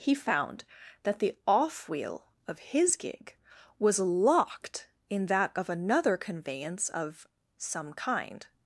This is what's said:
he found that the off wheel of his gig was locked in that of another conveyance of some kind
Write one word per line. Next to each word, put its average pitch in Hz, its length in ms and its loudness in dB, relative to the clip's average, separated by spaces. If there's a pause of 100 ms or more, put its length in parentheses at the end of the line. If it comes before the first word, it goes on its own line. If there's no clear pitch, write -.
he 277 140 4
found - 500 -2 (380)
that 202 160 -2
the - 260 0
off 277 420 4
wheel 117 380 -6 (220)
of - 260 -12
his 339 220 4
gig - 400 -12 (420)
was 208 220 4
locked 190 880 2 (240)
in 196 160 -2
that 190 280 2
of 185 140 -4
another 196 480 2
conveyance 156 720 -6
of 160 380 -6 (320)
some 151 340 -8
kind - 540 -4 (180)